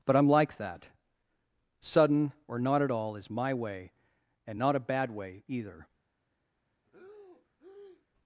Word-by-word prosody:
But 135 - +4
I'm 145 +1 +7
like 150 0 +5
that. - - -10 0.9
Sudden 150 -3 +4
or 120 0 -6
not 135 +3 +2
at 140 -2 +1
all 110 -2 -3
is 100 -2 -14
my 125 +5 -2
way, 100 -7 -7 0.5
and 110 -2 -11
not 140 +3 +2
a - - 0
bad 130 0 -2
way 100 -1 -12
either!" 120 -6 -9
125 Hz, 130 wpm, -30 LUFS, 110-140 Hz, 0.9 s, I'm